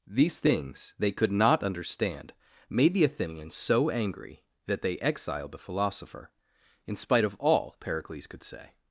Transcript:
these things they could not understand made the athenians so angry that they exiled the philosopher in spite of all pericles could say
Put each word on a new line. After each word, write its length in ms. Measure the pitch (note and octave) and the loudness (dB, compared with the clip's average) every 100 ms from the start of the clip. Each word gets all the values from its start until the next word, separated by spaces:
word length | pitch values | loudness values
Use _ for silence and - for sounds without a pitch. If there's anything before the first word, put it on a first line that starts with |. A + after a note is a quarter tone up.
these 340 | - G#2+ E3 - | -4 2 2 4
things 540 | D3+ G2+ C2+ - - - | 2 2 -2 -10 -14 -2
they 120 | G#2 | -2
could 200 | - G#2+ | 2 2
not 320 | G2+ A2 D3+ | 4 4 4
understand 720 | G2+ F2 E2 - G#2 D2 - _ _ _ _ | 0 -4 -6 -2 -2 -4 -14 _ _ _ _
made 240 | A2+ D3+ | 2 2
the 100 | F#3+ | 4
athenians 520 | D3 - E2 D#2+ D#2 | 2 2 -4 -4 -8
so 340 | - - A#2 C#3+ | -4 2 2 2
angry 540 | A#2 G#2 - - - _ _ | 0 -2 -4 -12 -16 _ _
that 160 | - G2+ | -4 -2
they 160 | F#2+ F2+ | 0 0
exiled 540 | C#3+ D#3 - D2 D2 | -2 -2 -4 -4 -6
the 60 | D2+ | -10
philosopher 720 | - F#2 G2+ - - A#1+ - _ _ _ _ _ - | -6 0 0 0 -8 -16 -18 _ _ _ _ _ -8
in 80 | |
spite 280 | G#2+ - A#2+ | -6 2 4
of 120 | G#2 G2+ | 4 2
all 360 | D3 D3+ - _ | 2 2 0 _
pericles 480 | - D#2+ - D#2 - | -4 -4 -6 -12 -10
could 160 | - | -12
say 280 | - - - _ _ | -12 -12 -16 _ _